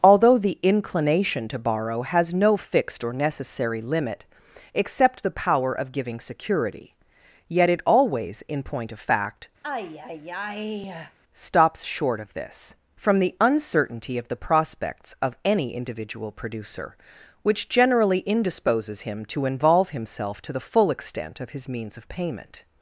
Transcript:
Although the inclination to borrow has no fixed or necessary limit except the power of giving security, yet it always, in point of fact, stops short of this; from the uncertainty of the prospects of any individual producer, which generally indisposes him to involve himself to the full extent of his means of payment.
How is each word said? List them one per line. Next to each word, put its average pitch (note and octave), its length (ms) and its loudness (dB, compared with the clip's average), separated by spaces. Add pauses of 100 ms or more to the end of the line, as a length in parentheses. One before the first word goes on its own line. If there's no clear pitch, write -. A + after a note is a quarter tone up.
Although G#3 360 8
the G3 240 0
inclination F3 840 2
to B2+ 100 -8
borrow A2+ 420 -2
has E3+ 320 0
no G3+ 240 4
fixed - 460 -2
or A#2+ 100 -4
necessary C3 680 -2
limit B2 440 -4 (480)
except - 480 2
the F#3 100 -2
power C3 420 0
of C3 180 -6
giving A#2+ 280 -6
security, - 760 -4 (520)
yet F3 220 4
it F3 160 2
always, D3 580 2
in C#3+ 200 -4
point A#2+ 280 -6
of G#2+ 80 -14
fact, G#2 500 -2 (1800)
stops - 520 2
short B2 360 -2
of - 140 -14
this; - 400 -6 (220)
from G3 240 2
the F3+ 200 0
uncertainty D#3+ 760 0
of A#2+ 120 -8
the A#2+ 60 -4
prospects - 880 -2
of B2+ 220 -4
any F#3+ 300 0
individual A2 580 -8
producer, G#2+ 640 -10 (460)
which - 260 0
generally A#3+ 520 4
indisposes A#2+ 840 0
him G#2+ 240 -8
to C#3 180 -4
involve D3+ 460 4
himself A2 500 -6
to - 140 -10
the C3 100 -4
full G#3 260 2
extent - 480 -6
of B2+ 120 -10
his C3+ 180 -8
means A2+ 300 -8
of - 100 -20
payment. D#3+ 560 -8 (180)